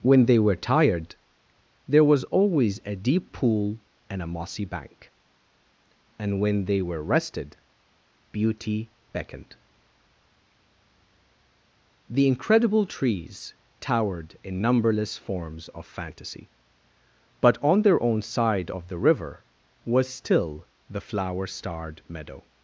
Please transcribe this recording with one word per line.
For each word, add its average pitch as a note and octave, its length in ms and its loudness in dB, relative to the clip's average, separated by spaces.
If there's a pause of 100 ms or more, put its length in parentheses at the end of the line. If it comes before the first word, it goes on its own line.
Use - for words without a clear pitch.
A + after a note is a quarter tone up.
When C3 220 6
they A#2+ 140 6
were G#2 160 4
tired, G#2+ 600 0 (720)
there D3 160 6
was D3 220 4
always D#3+ 600 2
a G#2 100 -6
deep B2+ 380 -2
pool G#2+ 440 0 (320)
and F#2+ 140 -6
a E2 40 -6
mossy F2 380 -6
bank; - 460 -12 (1040)
and G2+ 240 -4
when G#2 240 0
they G2 160 0
were E2+ 220 -4
rested, E2 540 -4 (760)
beauty A2 580 -4 (240)
beckoned. - 440 -12 (2500)
The C3+ 180 2
incredible G#3+ 600 2
trees - 680 -4 (260)
towered G2 640 -4
in F#2+ 200 -4
numberless A2 560 0
forms E2 580 -8
of E2+ 100 -12
fantasy, - 640 -12 (920)
but A#2+ 200 6
on F3 200 4
their F#3+ 200 4
own A2+ 200 0
side G#2 500 -2
of F2 200 -8
the F2+ 100 -6
river F#2+ 460 0 (380)
was B2+ 240 2
still E2+ 600 -2 (240)
the G2+ 100 -6
flower F#2+ 460 -4
starred D#2+ 600 -10
meadow. D2+ 360 -12 (180)